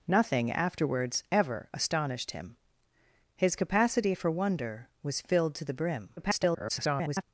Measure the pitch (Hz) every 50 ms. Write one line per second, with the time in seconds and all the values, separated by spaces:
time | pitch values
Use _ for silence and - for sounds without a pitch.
0 | _ - 180 214 233 - 139 123 120 117 - - 170 180 - - 160 139 135 127
1 | 127 123 - - - _ 175 208 190 135 117 - - _ - 147 - - 175 160
2 | 151 139 127 120 - - - 82 - 92 120 _ _ _ _ _ _ _ _ _
3 | _ _ _ _ _ _ _ - 185 185 - - 185 - 196 208 233 233 - 247
4 | 208 196 185 - - 170 160 175 196 202 185 147 123 113 107 110 120 _ _ _
5 | - 143 139 - - - 180 175 165 160 143 - 151 139 131 131 160 175 160 113
6 | 101 - - 175 - 202 202 - - 175 170 - - - - - - 151 143 139
7 | 131 147 143 190 - _